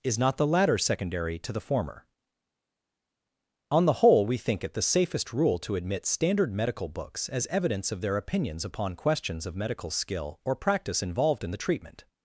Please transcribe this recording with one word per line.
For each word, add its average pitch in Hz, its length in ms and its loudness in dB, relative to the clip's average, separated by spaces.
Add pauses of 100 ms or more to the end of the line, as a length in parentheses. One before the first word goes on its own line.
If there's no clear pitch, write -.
Is 120 140 0
not 127 200 2
the 147 100 2
latter 165 300 4
secondary 85 600 -2
to - 140 -8
the 104 80 -2
former? 80 440 -2 (1600)
On 170 160 4
the 147 80 4
whole, 131 320 8
we 120 120 0
think 104 260 -2
it 92 100 -6
the - 80 -2
safest - 520 0
rule 117 260 2
to 104 160 -4
admit 92 300 -4
standard 175 480 0
medical 104 340 -2
books 78 400 -8
as 123 200 -4
evidence 143 440 0
of 90 100 -4
their 101 140 0
opinions 101 480 -2
upon 95 320 -4
questions 101 500 -2
of 85 100 -6
medical 104 340 -4
skill 78 540 -6
or 135 120 -2
practice - 460 -2
involved 113 420 0
in 87 80 -4
the 98 60 -4
treatment." - 480 -4 (200)